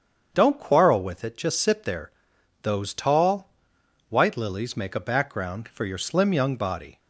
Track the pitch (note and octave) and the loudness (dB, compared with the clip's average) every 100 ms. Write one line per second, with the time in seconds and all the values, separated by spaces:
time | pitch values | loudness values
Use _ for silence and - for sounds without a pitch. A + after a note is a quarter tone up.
0 | _ _ _ - B3 C#4+ - D3 F3 A2 | _ _ _ 4 4 2 2 6 6 4
1 | F#2 F2 A2+ - E3 - - G#3 - E2+ | -2 -8 -10 -6 -4 -2 -2 -2 -2 -6
2 | C2+ _ _ _ _ _ G#2+ G2+ G2+ - | -10 _ _ _ _ _ -4 -4 -4 -4
3 | C#3 D3+ F3+ G3 - _ _ _ _ _ | 2 4 4 0 -8 _ _ _ _ _
4 | _ A2 F#3 B2 G#2+ F#2+ - - F#2+ G#2+ | _ 2 2 0 -6 -6 -6 -6 -6 -6
5 | F#2 A#2 C#3 G#2+ F2+ G2 A2+ - G#2 F#2+ | -2 -4 -2 -6 -6 -8 -12 -8 -6 -6
6 | - E3+ G3+ E3 C3 B2+ G2 F2+ C#2+ _ | -2 0 0 0 -2 -2 -4 -6 -10 _